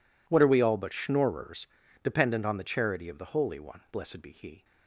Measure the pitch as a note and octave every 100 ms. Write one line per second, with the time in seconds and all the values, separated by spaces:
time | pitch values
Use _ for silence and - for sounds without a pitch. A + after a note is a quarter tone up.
0 | _ _ _ E3 D3 C3 A#2 G#2+ F#2 -
1 | - C#3+ C3+ D2+ - E2+ - _ _ _
2 | C3 - B2+ A2+ G#2+ G2+ - - A2 F#2
3 | E2+ D2 F2+ D3+ C3 D2 D2 - _ G#2+
4 | D#2+ F2+ D2 - D#2+ D#2 _ _